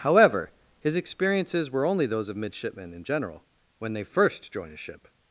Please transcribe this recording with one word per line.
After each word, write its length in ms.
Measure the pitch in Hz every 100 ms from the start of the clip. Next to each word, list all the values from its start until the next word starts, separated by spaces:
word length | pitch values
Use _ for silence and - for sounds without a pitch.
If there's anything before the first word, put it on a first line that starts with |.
However, 480 | 143 185 202 98 80 _ _ _
his 160 | 151
experiences 720 | 170 - - 190 196 175 175 147
were 160 | 131
only 220 | 147 196 131
those 200 | 110 104
of 80 |
midshipmen 560 | 101 107 - 113 98 90
in 120 | 87
general 400 | 82 147 104 78 _ _ _ _
when 160 | 113
they 100 | 107
first 480 | 98 180 202 - -
join 220 | 101 80
a 40 | 76
ship. 300 | - 73 _ _ _